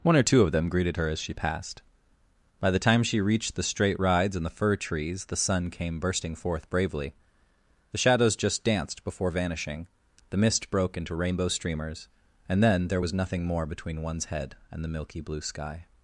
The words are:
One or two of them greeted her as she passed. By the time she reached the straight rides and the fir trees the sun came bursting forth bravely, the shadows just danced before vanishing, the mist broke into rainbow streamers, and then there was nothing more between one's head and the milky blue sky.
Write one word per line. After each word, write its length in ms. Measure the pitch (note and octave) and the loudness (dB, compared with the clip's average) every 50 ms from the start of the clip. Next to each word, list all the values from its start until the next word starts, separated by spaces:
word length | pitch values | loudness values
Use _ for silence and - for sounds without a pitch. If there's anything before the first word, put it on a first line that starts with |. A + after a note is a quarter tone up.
| - | 4
One 120 | E3+ E3 | 6 6
or 80 | D3+ A#2 | 6 6
two 180 | - C3+ C3 | 8 8 8
of 100 | G#2 E2 | 6 6
them 180 | D2 D#2+ D#2+ F2 | 4 2 0 2
greeted 280 | F2+ F2+ F2+ F2 D#2 | 0 0 0 0 0
her 100 | E2+ E2 | 0 -2
as 120 | D#2 D#2 - | -2 -2 -4
she 140 | - - E2+ | -6 -8 -6
passed. 500 | - - D#2 D#2+ F2 F#2 - - - _ _ _ _ _ _ _ _ _ _ _ _ _ _ _ _ | -4 -4 -4 -4 -4 -10 -12 -16 -16 _ _ _ _ _ _ _ _ _ _ _ _ _ _ _ _
By 120 | - F#2+ | 0 2
the 80 | F#2 F#2 | 2 4
time 240 | - A#2 A2+ A#2+ A#2 | 4 4 4 4 2
she 180 | - - A2 | 2 0 0
reached 340 | F#2+ G#2 A2 A2+ - - - | 2 2 2 0 -2 -4 -6
the 80 | - - | -4 -6
straight 360 | - - - G#2 G2+ F2+ - | -4 0 2 2 2 2 2
rides 360 | F#2+ F#2 F2+ F2 F#2 G2+ F#2+ | 2 2 4 4 2 0 -2
and 100 | F2+ D#2+ | -4 -4
the 120 | D#2+ - | -6 -4
fir 180 | - G#2 G#2 G2+ | -2 0 0 0
trees 500 | - - - E2+ D#2 D2+ E2 F2+ F#2+ - | 0 -2 -4 -4 -4 -4 -4 -6 -8 -8
the 100 | - - | -6 -4
sun 340 | - - - G2 F2+ F2+ F2 | -4 -2 0 0 0 -2 -4
came 300 | - - F2 E2+ E2 D#2+ | -6 -6 -6 -6 -4 -2
bursting 360 | E2+ F2+ F#2 - - E2+ D#2+ | -2 -2 -2 -2 -4 -6 -10
forth 340 | - - F2 E2+ D2+ - _ | -6 -4 -4 -4 -4 -6 _
bravely, 440 | - F2+ F#2+ F2 D#2+ D2+ C#2+ C#2 - _ _ _ _ _ _ _ _ _ _ _ _ _ _ _ | 0 0 0 0 -2 -6 -6 -8 -10 _ _ _ _ _ _ _ _ _ _ _ _ _ _ _
the 60 | - | -6
shadows 380 | - - B2+ B2+ A2+ A#2+ A2+ - | 2 4 4 6 6 4 2 2
just 280 | - - G2+ - - _ | 2 0 0 0 0 _
danced 400 | A2+ G#2+ F#2+ C#2+ - - - _ | 0 0 0 -2 -6 -10 -10 _
before 280 | F#2+ - - F#2+ F2+ | -12 -6 -4 -4 -2
vanishing, 560 | D#2+ F2+ F2+ F2 E2 D#2+ - D2+ D2 D#2 E2+ _ _ _ _ _ _ _ _ _ | 0 -2 -2 -2 -4 -6 -6 -8 -8 -10 -12 _ _ _ _ _ _ _ _ _
the 80 | - | 0
mist 340 | F#2+ G#2+ A2+ A2 - - _ | 2 2 2 2 0 -4 _
broke 260 | - G2 F#2 F#2 - | 0 0 0 0 -2
into 180 | F2+ E2+ - E2+ | -6 -6 -6 -2
rainbow 340 | E2 F2 F2+ F2+ F2+ F2+ F2+ | -2 0 0 0 0 0 0
streamers, 580 | - - - F2 D#2+ D#2 D#2 D#2 D#2 - - _ _ _ _ _ _ _ _ - | -2 -2 -4 -4 -4 -4 -6 -8 -8 -12 -16 _ _ _ _ _ _ _ _ -2
and 140 | F#2 G2 A2 | 2 4 6
then 240 | A2+ G2 F2+ F2+ | 6 6 4 2
there 140 | F2 F#2+ F2+ | 0 0 0
was 120 | F2 E2 | 0 0
nothing 340 | F#2 F#2+ F#2 F2+ F#2+ F2 F2 | 0 -2 -2 0 -2 -2 0
more 200 | F2 E2+ E2+ D#2+ | 0 0 0 -2
between 360 | D2+ E2 - - E2+ D#2+ D#2 | -2 -6 -8 -6 -6 -6 -4
one's 240 | D#2+ D#2+ D#2+ E2 D#2 | -4 -4 -4 -6 -6
head 300 | - E2+ D2+ C#2 C2+ - - - _ | -4 -4 -4 -4 -6 -10 -18 -18 _
and 120 | - D#2+ D#2+ | -8 -6 -6
the 60 | E2 | -4
milky 320 | D#2+ D#2 D2+ - - E2+ | -4 -6 -6 -8 -10 -10
blue 200 | D2+ - D#2 D2+ | -8 -6 -8 -6
sky. 440 | - - - - D2 D2+ D2+ E2 E2+ _ _ _ | -6 -8 -8 -8 -8 -8 -8 -12 -16 _ _ _